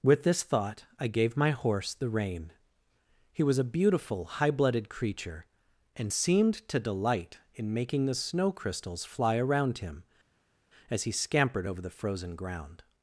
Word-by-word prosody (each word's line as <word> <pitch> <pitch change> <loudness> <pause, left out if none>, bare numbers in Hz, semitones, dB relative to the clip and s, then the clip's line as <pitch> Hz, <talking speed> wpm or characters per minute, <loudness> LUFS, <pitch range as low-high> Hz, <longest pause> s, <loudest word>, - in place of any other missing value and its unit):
With 145 +2 +7
this 175 0 +4
thought 105 0 -2
I - - -2
gave 115 +1 +1
my 150 +1 +5
horse 115 -8 -1
the 130 - -4
rein. 90 -7 -4 0.8
He 160 - 0
was 135 -2 +4
a 125 -3 -1
beautiful 170 - +2
high 150 - +1
blooded 130 -7 +2
creature, 90 -7 -6 0.5
and 105 - -5
seemed 205 - +4
to 140 - +1
delight 110 -3 -2 0.2
in 110 -1 -5
making 125 +4 0
the 135 -1 0
snow 180 +9 +1
crystals 90 - -6
fly 115 -3 0
around 130 0 +2
him, 80 -7 -11 0.8
as - - -1
he - - -3
scampered 125 - +2
over 90 -2 -6
the 90 - -8
frozen 90 -4 -5
ground. 85 -3 -10
115 Hz, 160 wpm, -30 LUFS, 95-140 Hz, 0.8 s, With